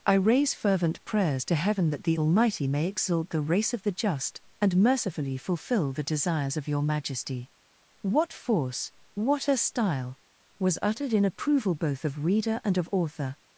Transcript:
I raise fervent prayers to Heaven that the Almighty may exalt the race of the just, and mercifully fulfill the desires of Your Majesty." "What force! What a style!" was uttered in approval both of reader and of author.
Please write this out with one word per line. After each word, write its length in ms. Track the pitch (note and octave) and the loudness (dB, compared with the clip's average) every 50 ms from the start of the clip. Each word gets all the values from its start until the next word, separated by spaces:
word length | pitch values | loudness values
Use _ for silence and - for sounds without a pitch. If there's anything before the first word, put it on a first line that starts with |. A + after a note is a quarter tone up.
| _ | _
I 120 | - G3 | 4 2
raise 400 | G3 F#3 G#3+ A#3+ C4+ D4 C4+ - | 4 4 4 4 4 2 0 -2
fervent 480 | - - G#3 G3 F3 F3 D#3+ E3 - _ | -2 0 0 2 2 2 0 -2 -4 _
prayers 400 | - - G#3+ F#3+ D#3+ C3+ C3 - | -4 0 0 2 2 0 -2 0
to 100 | - F3 | 0 0
Heaven 360 | D3 D#3+ G3+ G#3+ G3 F3 D#3 | 0 2 0 0 2 2 0
that 140 | D3 C3+ - | 0 0 0
the 120 | E3 D#3+ | 0 0
Almighty 540 | D#3+ D3+ D#3 E3 G#3+ A#3+ A3+ - - C#3 C3+ | 2 2 2 4 4 2 2 0 0 -2 0
may 180 | C#3 C#3+ D#3 | 0 0 0
exalt 440 | F#3 G3+ - - - F3 E3 E3 - | -2 -2 -4 -2 0 0 -2 -2 -2
the 100 | - D#3 | -2 -2
race 320 | D3 D3+ E3+ G3+ A3 - | 0 2 0 0 0 -2
of 100 | - G#3 | -4 -2
the 80 | - G#3 | -4 -4
just, 500 | F3+ - - G#3 D#3 C3+ - - - - - - - _ | -4 -2 -2 -2 -2 -2 -4 -8 -10 -12 -20 -20 -4 _
and 160 | G#3 G3+ F3 | 0 2 4
mercifully 600 | F3+ G3+ A#3+ C4 B3 - F#3 - - C#3+ C#3 C3+ | 6 6 4 4 2 0 -4 -4 -2 -4 -4 -4
fulfill 540 | C3 - - F3+ E3 - - B3+ G#3 D3+ C3+ | -4 -2 -4 -4 -4 -2 0 0 2 2 0
the 140 | C3+ D3+ C#3+ | -2 -4 -4
desires 500 | - D#3 D3 - F3+ E3 D#3 C#3 C#3 - | -2 -2 -2 0 0 0 0 -2 -2 -4
of 120 | D#3 C#3+ D3+ | -4 -4 -2
Your 140 | D3 C#3+ | -2 0
Majesty." 680 | D3 D3+ D3+ D3+ C#3+ - C3+ - - - C3 B2 B2 - _ _ _ _ _ _ _ _ _ _ | 0 0 -2 -2 -4 -6 -8 -8 -6 -6 -6 -6 -8 -10 _ _ _ _ _ _ _ _ _ _
"What 320 | - G3 G#3 D4 E4 - | -4 0 0 0 0 -2
force! 600 | - - - - A3+ E3+ C3+ B2+ B2 - - - - - - - _ | -6 -10 -2 0 0 0 0 -2 -4 -8 -10 -10 -14 -20 -20 -12 _
What 340 | G3+ G#3+ B3+ D4 C4+ - - | -4 0 0 0 0 2 0
a 80 | C#4 | 0
style!" 600 | B3 - - - B3 A3 G3 D3 C3 B2 B2 C3 _ _ _ _ _ _ _ _ | 0 0 -4 -2 0 0 0 0 -2 -4 -6 -10 _ _ _ _ _ _ _ _
was 220 | _ F#3 F#3 E3+ - | _ 0 0 0 0
uttered 320 | - G#3 G#3+ - C#4+ B3+ | -2 -2 -2 -2 -2 0
in 120 | A3+ G3+ G3+ | 2 2 2
approval 500 | G3 - - - D4 D4 C#4 A3 G3+ E3+ | 2 0 -2 0 2 2 2 2 0 0
both 300 | D3+ E3+ D3 C#3 C3 - | 0 0 -2 -2 0 -2
of 180 | D3+ C#3 D3+ | -4 -4 -2
reader 380 | D3 E3+ G3 A3 G#3+ A3+ A3 A3+ | 0 2 2 2 2 0 -2 0
and 140 | - G#3 F3 | 0 0 0
of 120 | F#3 F#3 - | 0 0 0
author. 440 | - F#3 E3+ D3+ - - C#3+ C3 C3+ _ _ _ _ | 0 0 0 -2 -4 -4 -6 -6 -6 _ _ _ _